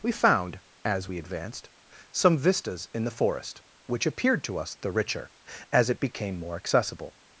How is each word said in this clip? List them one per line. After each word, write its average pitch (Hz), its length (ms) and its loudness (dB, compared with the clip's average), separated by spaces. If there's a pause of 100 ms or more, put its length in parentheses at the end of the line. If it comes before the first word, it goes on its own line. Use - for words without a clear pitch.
We 240 80 0
found, 92 500 2 (220)
as 98 280 -2
we 90 100 -4
advanced, 85 540 -8 (400)
some 170 260 6
vistas 131 560 0
in 113 120 -2
the 117 120 -4
forest, 95 460 -2 (240)
which 123 180 -2
appeared 226 400 0
to 92 140 -4
us 82 160 -6
the 98 180 -4
richer, - 380 -2 (420)
as 123 160 6
it 123 120 0
became 101 380 -2
more 85 180 -6
accessible. 87 600 -2 (240)